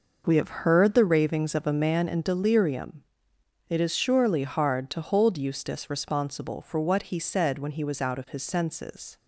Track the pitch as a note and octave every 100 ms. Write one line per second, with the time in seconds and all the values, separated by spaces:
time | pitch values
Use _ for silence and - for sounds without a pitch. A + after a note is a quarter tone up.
0 | _ _ - D#3+ - - E3 E3 G#3 B3
1 | G3 D#3+ D#3 D#3 D#3 D#3 D3+ D3 D#3 E3
2 | E3+ E3+ D#3+ F#3 G#3 A3+ F3+ B2+ D#2 D3
3 | _ _ _ _ _ _ _ E3 E3 -
4 | - C4 A#3+ D#3+ C#3 - D3 C3 C3 -
5 | D3+ G3+ A3+ E3 C3+ C3+ - C#3 - C#3+
6 | - D3 C#3+ - C#3 A2+ - D#3 D#3 G3
7 | - E3+ - G3 D#3+ C3+ C#3+ D3 D3 C#3
8 | C3 B2+ B2+ C#3 - F3+ E3 - G#1 -
9 | - -